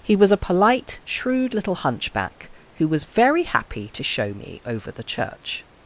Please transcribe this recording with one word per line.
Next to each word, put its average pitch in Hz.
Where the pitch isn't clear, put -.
He 214
was 196
a 202
polite, 208
shrewd 254
little 196
hunchback, -
who 160
was 156
very 285
happy 110
to -
show 104
me 90
over 113
the -
church. -